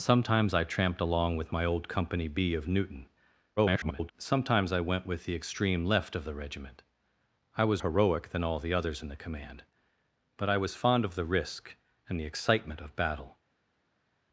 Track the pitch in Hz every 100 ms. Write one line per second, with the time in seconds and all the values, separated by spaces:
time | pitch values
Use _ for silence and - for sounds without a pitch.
0 | - 123 117 113 107 90 82 - 92 87
1 | 85 85 85 82 80 87 85 85 85 -
2 | 85 90 80 76 90 80 78 95 90 73
3 | - _ _ _ _ - 104 95 78 71
4 | - _ - 139 131 113 92 90 85 92
5 | 92 87 - 85 - - 98 90 85 104
6 | - 90 76 71 73 - 67 - _ _
7 | _ _ _ _ _ - 110 98 90 85
8 | 104 80 - 87 85 78 82 90 82 73
9 | 76 69 82 76 69 65 - _ _ _
10 | _ _ _ - 101 101 95 - 123 123
11 | 107 87 82 90 76 - - - _ _
12 | - 87 76 - - 110 78 76 73 -
13 | 82 73 69 - _ _ _ _ _ _
14 | _ _ _